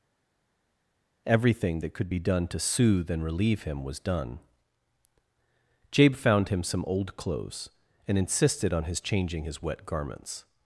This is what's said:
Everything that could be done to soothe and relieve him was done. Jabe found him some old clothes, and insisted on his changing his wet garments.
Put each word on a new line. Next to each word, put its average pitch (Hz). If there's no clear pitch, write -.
Everything 113
that 78
could 90
be 90
done 87
to -
soothe 95
and 80
relieve 98
him 71
was 67
done. 71
Jabe 143
found 104
him 90
some 90
old 95
clothes, -
and 98
insisted 95
on 80
his 82
changing 85
his 78
wet 78
garments. -